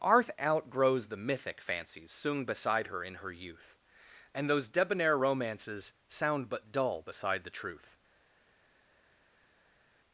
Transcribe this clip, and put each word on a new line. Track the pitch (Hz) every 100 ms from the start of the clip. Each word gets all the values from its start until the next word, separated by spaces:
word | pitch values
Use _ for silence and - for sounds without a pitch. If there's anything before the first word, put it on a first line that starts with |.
ARTH | - 233 - -
outgrows | 147 156 127 127 131 131 104
the | 101
mythic | 113 135 - -
fancies | - 87 82 - 82
Sung | - 147 143
beside | 123 107 120 110 104
her | 95
in | 90
her | 90 95
youth; | 87 90 82 - - _ - - - -
And | 135 147
those | 147 120
debonair | 175 185 190 165 143
romances | 135 135 117 107 - 104 - _ _
Sound | - 151 147 117
but | 113 110
dull | 131 127 85
beside | 92 - 101 95
the | 90
truth. | - 95 80 - - _ _ _ _ _ _ _ _ _ _ _ _ _ _ _ _ _ _ _ _ _